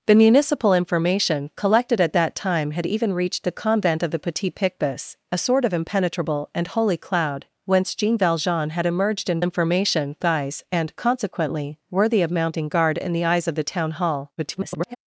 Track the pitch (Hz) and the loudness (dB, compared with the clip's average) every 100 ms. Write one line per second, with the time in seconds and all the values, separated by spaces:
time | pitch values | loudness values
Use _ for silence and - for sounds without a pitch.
0 | - 214 220 254 285 285 208 180 180 170 | 6 8 8 6 4 0 2 2 2 0
1 | 170 196 - 147 143 - 196 220 247 208 | 2 0 0 -2 -4 -4 2 2 2 2
2 | 165 175 165 - 190 170 147 151 - 214 | 2 2 0 -2 -2 -2 -2 -4 -4 -2
3 | 226 180 180 - 180 - 220 220 180 160 | -2 -2 -2 -2 -6 -4 0 2 2 0
4 | 160 156 175 - 190 - 190 _ 147 123 | -2 -2 -4 -4 -6 -2 -4 _ -4 -4
5 | - - _ 180 - 262 233 170 165 202 | -12 -18 _ -6 0 0 0 -2 -2 -2
6 | 180 - 156 147 147 170 170 226 220 170 | -2 -2 -4 -4 -4 -6 -4 -2 0 -2
7 | - 180 156 139 - _ - 190 185 - | -2 -2 -2 -4 -12 _ 0 0 0 -2
8 | 208 226 180 165 185 170 151 165 170 175 | -2 2 2 0 0 -2 -2 -2 -2 0
9 | 202 208 - 165 175 - 165 180 202 165 | -2 -2 -2 0 0 0 0 2 0 -2
10 | 143 147 175 156 139 - _ 175 160 - | -4 -2 -2 0 -4 -8 _ -4 -4 -2
11 | 233 254 196 - 156 156 143 151 _ 180 | -2 -2 -4 -2 -2 -2 -6 -10 _ 0
12 | 220 220 165 170 165 160 151 175 160 151 | 2 2 2 0 -2 -2 -2 0 0 0
13 | - 170 170 175 170 151 147 185 160 156 | -2 -2 0 0 0 -4 -4 -4 -4 -2
14 | 175 143 143 - 151 - 190 160 165 240 | -2 -2 -6 -8 -6 -6 -6 -6 -6 -8